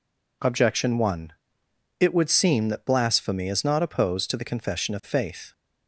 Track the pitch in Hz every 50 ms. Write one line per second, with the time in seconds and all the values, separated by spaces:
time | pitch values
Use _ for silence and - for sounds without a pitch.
0 | _ _ _ _ _ _ _ _ - 127 123 - 127 110 - - - 123 120 117
1 | 113 104 90 82 80 80 - _ _ _ _ _ _ _ _ _ _ _ _ _
2 | 180 175 160 175 160 - - - - 180 151 113 110 110 110 - _ - 131 127
3 | 120 120 - - - - 98 95 92 95 101 - - 143 147 156 170 156 - -
4 | 110 92 90 95 - - - 117 120 - 127 117 - - 87 - - - 104 98
5 | - - - 139 110 80 - - - - _ _ _ _ _ _ _